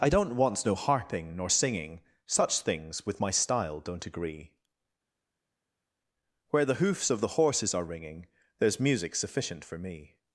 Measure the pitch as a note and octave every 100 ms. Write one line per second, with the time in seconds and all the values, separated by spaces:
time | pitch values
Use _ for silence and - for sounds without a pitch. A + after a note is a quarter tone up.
0 | C#3+ F#3 F#3+ B2 C3 G2+ A2 F#2+ - C#3
1 | - F2+ E2 F2 F2+ - C3+ G2+ D#2 E2
2 | _ _ - - - - - E2 D#2+ E2
3 | - - G2 - - B2 E2 D2+ F2 F2
4 | E2+ E2+ E2+ D#2 - _ _ _ _ _
5 | _ _ _ _ _ _ _ _ _ _
6 | _ _ _ _ _ D3 C#3 B2+ F#3+ F#3
7 | - A#2 G#2+ - D#3 - G#2 F2+ E2 E2+
8 | D#2+ D#2+ F2+ _ _ _ A2 - C3+ B2
9 | E2 - G2+ - - E2 - E2 F#2 E2
10 | D2 _ _